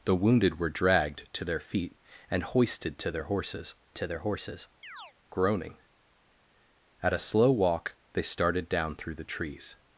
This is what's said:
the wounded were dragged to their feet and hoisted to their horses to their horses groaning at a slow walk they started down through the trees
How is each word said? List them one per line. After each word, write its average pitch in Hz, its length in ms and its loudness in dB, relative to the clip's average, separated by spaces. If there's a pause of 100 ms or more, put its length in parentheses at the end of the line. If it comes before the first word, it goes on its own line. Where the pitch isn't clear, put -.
the 98 100 4
wounded 95 440 4
were 82 100 0
dragged 78 640 2
to - 120 -8
their 85 140 -2
feet - 360 -4 (340)
and 90 140 -2
hoisted - 560 0
to 87 120 -4
their 78 140 -6
horses - 500 -4 (200)
to - 120 -4
their 82 140 -6
horses - 480 -6 (600)
groaning 92 480 0 (1300)
at 90 100 2
a 87 60 -2
slow 117 320 4
walk 90 440 0 (180)
they 90 80 -2
started 85 460 0
down 80 280 -2
through 80 200 -10
the 80 80 -12
trees - 520 -8 (240)